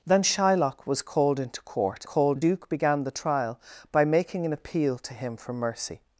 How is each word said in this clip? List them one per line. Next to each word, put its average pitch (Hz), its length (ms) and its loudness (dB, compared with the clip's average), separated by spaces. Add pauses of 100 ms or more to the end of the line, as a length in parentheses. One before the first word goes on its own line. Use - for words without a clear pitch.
Then 196 200 4
Shylock 190 640 2
was 139 160 -2
called 143 360 2
into 127 220 -8
court, - 460 -4
called 143 360 0
the 139 100 -2
Duke 175 280 0
began 147 340 0
the 131 80 -4
trial 131 500 -4 (300)
by 151 140 4
making 170 420 0
an 160 60 -2
appeal 143 460 -2
to - 160 -14
him 117 220 -8
for - 160 -10
mercy. 120 480 -6 (200)